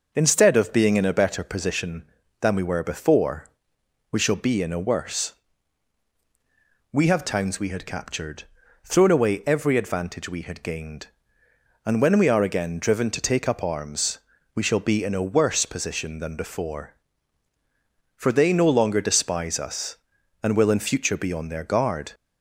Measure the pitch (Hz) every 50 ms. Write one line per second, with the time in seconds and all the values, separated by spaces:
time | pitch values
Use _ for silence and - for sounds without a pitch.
0 | _ _ _ 147 156 151 - - 214 202 131 113 101 - - 117 110 107 104 104
1 | 98 95 90 104 98 92 - - 85 _ - 95 85 95 - - - 87 82 82
2 | - _ _ _ _ _ _ _ - 110 104 95 90 87 87 85 82 87 80 -
3 | - 160 156 117 85 67 69 78 - _ _ _ _ _ _ _ _ _ _ _
4 | _ _ - 110 - - 104 92 - 123 123 101 90 82 85 87 92 120 120 82
5 | - - - - - - _ _ _ _ _ _ _ _ _ _ _ _ _ _
6 | _ _ _ _ _ _ _ _ _ _ _ _ _ _ _ _ _ _ - 139
7 | 165 160 185 170 - - 110 101 98 95 92 - 104 92 92 92 - - - 82
8 | - - - - 82 78 73 - - _ _ _ _ _ _ _ _ - - 175
9 | 190 190 175 139 117 107 101 98 - 143 151 147 147 147 131 120 - - - 90
10 | 87 87 - 90 87 - 90 87 82 - 85 - - 90 82 80 80 78 78 76
11 | - _ _ _ _ _ _ _ _ _ _ _ _ _ _ _ _ 110 113 113
12 | 131 160 196 208 196 143 117 107 101 95 101 92 85 85 85 82 - 113 107 107
13 | 120 113 - - - - 127 127 - 131 117 - - 87 80 73 73 73 73 -
14 | - - - - _ _ _ _ _ _ _ - 104 - 117 101 - 117 107 107
15 | 92 101 98 95 92 95 104 151 156 123 - - - - - - - 85 - -
16 | - 80 80 80 82 80 80 78 82 - - - 87 80 76 76 76 - _ _
17 | _ _ _ _ _ _ _ _ _ _ _ _ _ _ _ _ _ _ _ _
18 | _ _ _ _ - 127 113 135 151 175 180 175 170 165 139 120 113 107 101 107
19 | 98 104 - - - - 87 85 85 82 - - 71 65 - - - - - _
20 | _ _ _ _ _ _ _ _ - 110 107 110 110 104 107 101 - - 135 135
21 | - - 104 80 - 92 87 80 80 80 80 80 80 - 101 113 135 123 87 76
22 | 73 - - _ _ _ _ _